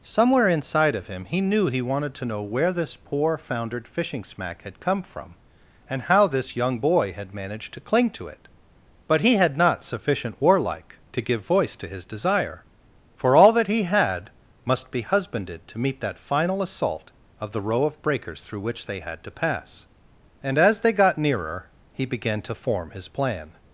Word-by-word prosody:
Somewhere 240 -1 +4
inside 155 -2 +2
of - - -7
him 95 -3 -9
he 180 - -1
knew 195 +1 +2
he 130 -1 -1
wanted 135 +2 -3
to 135 - -7
know 110 -3 -4
where 125 - 0
this 170 -3 -4
poor 155 +3 -1
foundered 120 -4 -6
fishing 150 -9 -5
smack 90 -2 -9
had 100 -2 -13
come 190 +1 -1
from 95 - -14 0.5
and 135 -1 -5
how 195 +7 +6
this 135 -8 -3
young 125 0 -1
boy 150 - +2
had 100 +1 -11
managed 105 +2 -9
to - - -11
cling 230 0 +2
to 225 - -10
it, - - -18 0.6
but 155 0 +4
he 235 +1 +6
had 170 -7 +3
not 175 0 +4
sufficient 125 -7 -3
warlike - - +2
to - - -2
give 115 -5 -2
voice - - +2
to - - -10
his 95 -2 -10
desire, 110 -1 -1 0.5
for 130 +2 +3
all 205 +3 +11
that 230 -2 +2
he 215 0 +1
had 175 - +1 0.3
must 130 +1 -1
be 125 - -2
husbanded 110 - -3
to 115 - -11
meet 135 +1 -2
that - - -6
final 170 +7 0
assault 190 0 -4 0.3
of 105 -1 -8
the 110 -1 -4
row 115 +6 0
of 150 0 -2
breakers 145 -5 -3
through 105 - -9
which 115 +3 -6
they 100 -2 -6
had 80 - -10
to - - -12
pass. - - -4 0.6
And 135 +2 +1
as 205 +5 +6
they 230 - +5
got 195 -6 +5
nearer, 125 - -2 0.2
he 135 - -4
began 115 -4 -3
to - - -7
form - - -4
his 95 -1 -10
plan. 95 - -5
135 Hz, 195 wpm, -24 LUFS, 110-175 Hz, 0.6 s, all